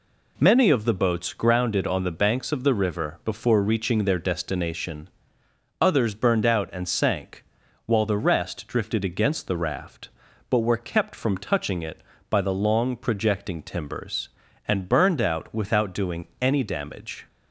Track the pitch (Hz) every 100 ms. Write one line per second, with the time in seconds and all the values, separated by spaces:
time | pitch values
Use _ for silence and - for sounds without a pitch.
0 | _ _ _ - 165 247 233 123 110 95
1 | 95 87 - - 117 117 123 101 85 95
2 | 92 82 101 127 - 139 135 110 92 82
3 | 78 - - 104 123 110 101 113 - 110
4 | 98 90 92 87 - 92 85 82 - 76
5 | 80 _ _ _ _ _ _ _ 175 147
6 | 117 101 123 113 117 113 90 92 90 -
7 | 139 82 - - _ _ _ _ - 113
8 | 107 104 143 117 87 - - 123 104 107
9 | 92 87 113 156 - 87 80 69 78 -
10 | - _ _ _ _ 123 113 113 - 220
11 | - - 110 98 - 196 - 90 80 -
12 | _ _ _ 104 95 95 104 110 127 123
13 | - 101 107 98 - 82 - 87 73 73
14 | - - - _ _ _ - 101 92 131
15 | 190 147 95 80 - 110 98 107 104 90
16 | 92 85 87 _ 131 143 110 78 73 -
17 | 113 - - _ _